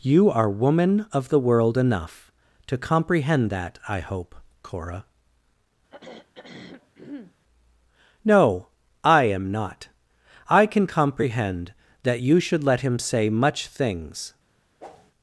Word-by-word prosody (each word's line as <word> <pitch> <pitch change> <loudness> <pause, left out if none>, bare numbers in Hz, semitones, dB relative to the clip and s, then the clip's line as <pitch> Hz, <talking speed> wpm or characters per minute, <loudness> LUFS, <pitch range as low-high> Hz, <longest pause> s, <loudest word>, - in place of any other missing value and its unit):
You 175 +10 +5
are 110 -6 +1
woman 170 - +1
of 135 -2 -3
the 150 - +4
world 120 -2 +2
enough 115 -10 -2 0.3
to - - -5
comprehend 160 - 0
that, 90 -4 -7
I - - -5
hope, 90 -2 -10 0.3
Cora."" 85 +5 -12 3.2
No, 195 - +4 0.4
I - - +7
am 95 -1 -2
not. 100 -4 -8 0.6
I 200 +5 +7
can 210 -2 0
comprehend 115 - -2 0.3
that 125 -2 -1
you 150 +8 +4
should 175 -3 -2
let 130 -2 +2
him 125 -3 -2
say 110 -4 -1
much 145 +7 0
things." 90 - -7
125 Hz, 110 wpm, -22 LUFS, 100-160 Hz, 3.2 s, I